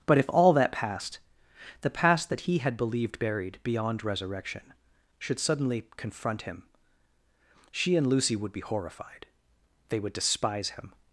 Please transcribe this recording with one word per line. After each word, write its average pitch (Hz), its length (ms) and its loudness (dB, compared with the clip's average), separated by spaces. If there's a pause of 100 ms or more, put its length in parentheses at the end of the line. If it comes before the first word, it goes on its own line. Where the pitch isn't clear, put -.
But 147 120 6
if 135 120 2
all 180 240 8
that 139 180 4
past, - 480 -6 (640)
the 127 80 -2
past 170 400 2
that 127 120 -4
he 175 180 0
had 123 180 0
believed 117 440 -2
buried 104 440 -4
beyond 113 400 -2
resurrection, 95 720 -6 (440)
should - 220 -4
suddenly 131 460 0 (120)
confront 110 460 -6
him, - 220 -10 (1040)
she - 240 0
and 151 120 4
Lucy 127 280 2
would 101 180 -6
be - 80 -8
horrified. - 680 -8 (640)
They 113 100 -2
would 101 140 -6
despise 104 580 -2
him. - 220 -16 (200)